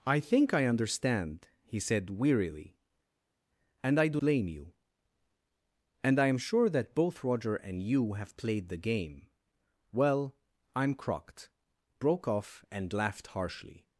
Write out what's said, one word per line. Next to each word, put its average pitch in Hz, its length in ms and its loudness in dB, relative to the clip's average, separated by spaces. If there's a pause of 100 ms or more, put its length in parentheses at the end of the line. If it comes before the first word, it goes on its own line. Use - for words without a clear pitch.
"I 139 140 2
think 269 320 4
I 147 140 4
understand," 113 800 0 (160)
he - 160 -6
said 98 300 0
wearily, 98 680 0 (1080)
"and 139 160 2
I 156 80 4
do 147 140 0
blame 143 300 2
you. 78 260 -10 (1300)
And 131 160 4
I 139 80 4
am 131 120 4
sure 220 320 2
that 135 260 -2
both 175 280 0
Roger 117 320 0
and 92 260 -6
you 113 320 0
have 101 220 -8
played 107 320 -4
the 90 100 -8
game! 87 520 -4 (600)
Well, 139 440 0 (380)
I'm 135 220 0
crocked, - 540 -8 (480)
broke 170 280 0
off 104 440 -4
and 98 240 -6
laughed 104 340 -4
harshly. - 580 -8 (140)